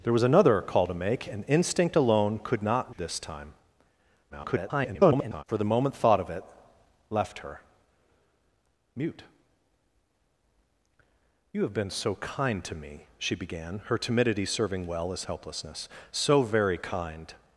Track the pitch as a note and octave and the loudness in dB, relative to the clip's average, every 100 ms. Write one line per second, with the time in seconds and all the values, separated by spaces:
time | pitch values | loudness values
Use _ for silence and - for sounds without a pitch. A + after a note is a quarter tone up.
0 | - A#2 B2 E3 E3+ G2 - G2+ F2+ F2 | 2 4 6 6 6 4 2 0 0 -2
1 | F#2 B2 - G2+ - D3+ E3+ - E3+ E3+ | -2 -4 -6 -10 0 0 2 0 2 4
2 | B2 G#2+ G#2 G#2+ - A2+ G#2+ B2 - - | 6 4 4 -2 -2 -2 0 -2 -4 -10
3 | E2+ - - D2+ D2 - _ _ _ _ | -8 -8 -10 -12 -14 -20 _ _ _ _
4 | _ _ _ D2 - - F#2 C#3+ B2 G2 | _ _ _ -14 -4 -2 -2 -2 -2 6
5 | F#3 C3+ A2+ E2 - G#2+ G#2 A#2 C3+ - | 6 6 0 -10 -6 -2 2 2 0 4
6 | A#2 G2 F2+ E2+ - - - _ _ _ | 6 6 2 -8 -10 -20 -20 _ _ _
7 | _ G#2+ G2+ - D2 D2 _ _ _ _ | _ -2 -2 -8 -14 -16 _ _ _ _
8 | _ _ _ _ _ _ _ _ _ A#2+ | _ _ _ _ _ _ _ _ _ -8
9 | D3+ - - _ _ _ _ _ _ _ | -8 -8 -20 _ _ _ _ _ _ _
10 | _ _ _ _ _ _ _ _ _ _ | _ _ _ _ _ _ _ _ _ _
11 | _ _ _ _ _ G#3 D#3 G#2+ G2 - | _ _ _ _ _ -2 -2 0 -2 -2
12 | A2+ F#2 - - C3+ G2 - E2 D2 D2 | -2 -2 -6 -2 0 -2 -6 -10 -10 -16
13 | - _ - G2 F2 F2 E2 G2 - A2+ | -20 _ -4 -4 -4 -8 -8 -10 -4 -4
14 | - A#2 A#2+ G2+ F#2+ - G#2 F#2 F2 E2+ | 0 2 2 0 -2 -2 -2 -2 -4 -4
15 | F2 F2+ - E2+ D#2+ - D#2 - - - | -4 -6 -8 -8 -8 -12 -12 -14 -14 -18
16 | - - - C#3+ A#2 A2 G2 F2 - F#2+ | -10 -4 4 4 4 2 2 0 -4 -4
17 | E2+ D#2+ D#2+ - _ | -6 -10 -16 -20 _